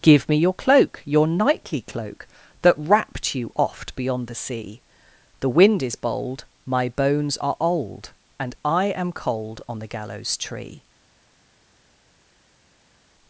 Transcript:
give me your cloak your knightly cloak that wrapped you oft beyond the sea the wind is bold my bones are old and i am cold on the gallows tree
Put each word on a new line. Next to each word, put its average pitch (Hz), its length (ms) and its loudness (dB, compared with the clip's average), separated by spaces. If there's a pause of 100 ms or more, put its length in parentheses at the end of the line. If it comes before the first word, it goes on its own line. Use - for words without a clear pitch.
give 147 260 8
me 156 80 2
your 170 200 0
cloak - 500 2
your 151 220 2
knightly 175 540 -2
cloak - 460 -10 (360)
that 170 120 8
wrapped - 600 0
you 120 220 -4
oft - 380 -2
beyond 127 320 -2
the 120 80 -12
sea 113 460 -10 (600)
the 135 80 0
wind 175 340 6
is 120 120 -4
bold 117 500 -6 (200)
my 127 220 0
bones 143 520 0
are 139 200 -4
old 117 520 -4 (260)
and 123 180 -8 (100)
i 180 220 0
am 180 260 -4
cold 110 560 -6
on 113 100 -8
the 110 80 -12
gallows 107 480 -8
tree 113 480 -12 (2500)